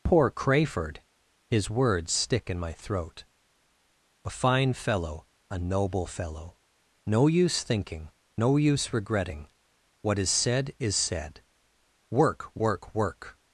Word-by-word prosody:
Poor - - +6
Crayford! 135 - 0 0.5
his 110 -2 +1
words 105 -8 +1
stick 125 +2 +1
in 95 - -4
my 85 -1 -6
throat. 90 0 -7 1.0
A - - -7
fine 130 0 +2
fellow! 80 -9 -3 0.2
a 95 - -6
noble 95 0 -2
fellow! 85 -1 -10 0.5
No 110 +7 +4
use 175 +2 +4
thinking, 85 -9 -4 0.3
no 125 +5 +4
use 145 -3 +2
regretting; 95 -9 -3 0.5
what 105 -1 0
is 95 -3 +1
said, 125 +9 +2
is 105 -7 -1
said. - - -1 0.7
Work! - - +1
work! 110 -4 -2
work!" - - -4
100 Hz, 125 wpm, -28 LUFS, 90-125 Hz, 1.0 s, Poor